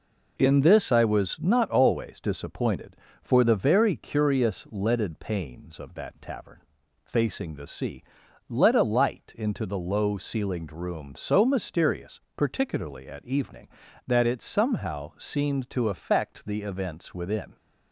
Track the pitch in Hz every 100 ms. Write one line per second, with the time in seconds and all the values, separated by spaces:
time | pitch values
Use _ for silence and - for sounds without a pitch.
0 | _ _ _ - 135 139 143 214 - 117
1 | 113 104 95 - 156 247 226 113 127 78
2 | 60 - 107 95 - - 117 - - -
3 | - _ - 123 117 107 135 190 226 147
4 | - 147 147 135 117 - - 104 104 120
5 | 98 80 - 107 73 60 78 - 76 87
6 | 69 - - 64 - 60 _ _ _ _
7 | _ 120 113 - 87 71 71 - 123 65
8 | _ _ _ _ _ 120 190 240 123 113
9 | 131 - - - 107 101 104 98 87 104
10 | 104 101 - 113 101 87 80 78 90 82
11 | 71 - - 143 240 269 - 170 156 82
12 | - - _ - 143 - 262 131 80 69
13 | 67 71 120 139 123 - - - - -
14 | - 123 120 123 - - 254 196 98 73
15 | 76 _ - 143 147 139 123 127 113 95
16 | - 185 - - - 104 101 95 92 80
17 | - 90 87 104 87 - _ _ _